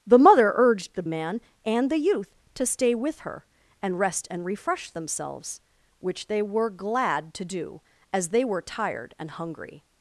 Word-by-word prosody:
The 245 +1 +9
mother 270 - +10
urged 230 -7 +4
the 185 - -5
Man 160 +7 -4 0.2
and 240 +5 +1
the 320 - +2
Youth 395 +6 0 0.2
to 260 - -2
stay 240 0 +2
with 295 +7 -4
her, - - -11 0.4
and 185 -2 -3
rest 195 -5 0
and 175 0 -7
refresh 270 - -4
themselves, 145 - -7 0.4
which 185 -1 -6
they 210 0 -1
were 220 +2 0
glad 195 - -2
to 195 - -7
do 180 -2 -8 0.3
as 185 -3 0
they 235 +6 +3
were 200 -9 -2
tired 210 +3 -6
and 160 0 -10
hungry. 165 0 -11
200 Hz, 175 wpm, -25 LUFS, 175-240 Hz, 0.4 s, mother